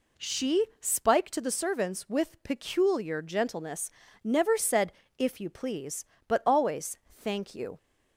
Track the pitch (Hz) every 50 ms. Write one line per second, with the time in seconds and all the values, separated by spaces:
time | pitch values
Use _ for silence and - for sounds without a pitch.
0 | _ _ _ _ - - - - 262 262 311 381 440 - _ _ - - - -
1 | _ 220 233 320 - - - 311 233 262 - - 330 359 392 262 196 180 190 -
2 | - - 214 285 320 - - _ _ - 277 - - - - 349 381 392 370 254
3 | 180 160 160 156 160 165 170 202 233 240 - 170 156 156 147 - - - _ _
4 | - - - _ - 220 240 302 349 427 453 427 - - - 214 196 180 _ _
5 | _ _ _ _ 262 254 - - 202 170 _ - - 262 214 151 135 147 - -
6 | - _ _ _ _ _ 226 - - - 269 302 285 190 156 - 165 - - _
7 | _ _ - - - 214 202 202 196 - - - 123 98 95 - _ _ _ _
8 | _ _ _